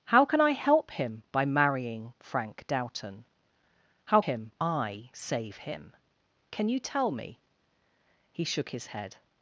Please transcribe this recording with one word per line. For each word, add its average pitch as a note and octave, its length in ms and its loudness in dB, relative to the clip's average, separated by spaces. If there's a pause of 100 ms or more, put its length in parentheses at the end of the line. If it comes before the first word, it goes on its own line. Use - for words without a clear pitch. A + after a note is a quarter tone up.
How B3+ 200 8
can D#4 160 4
I D4+ 100 6
help D4 400 4
him A2+ 400 -4
by C3+ 140 2
marrying B2+ 720 2
Frank A2 480 -6
Doughton? A#2 560 -6 (800)
How G#3+ 160 6
him A2+ 400 -2
I B2 520 -2
save A2+ 460 -6
him D#2+ 340 -10 (580)
can G#3+ 180 -2
you B3+ 120 0
tell C4 300 -2
me?" A2+ 280 -8 (960)
He E3+ 120 -4
shook - 260 -4
his - 180 -8
head. G#2 280 -8 (260)